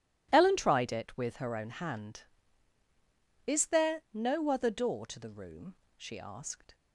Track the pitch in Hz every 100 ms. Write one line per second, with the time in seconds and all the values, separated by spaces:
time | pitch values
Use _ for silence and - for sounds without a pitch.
0 | _ _ _ 277 370 392 - 135 123 113
1 | - - 120 - 127 110 107 - 170 110
2 | 107 - - _ _ _ _ _ _ _
3 | _ _ _ _ - 302 - 320 311 320
4 | _ 214 233 311 302 269 156 - 240 120
5 | 113 127 113 104 90 80 90 - _ _
6 | - 104 95 101 151 - - _ _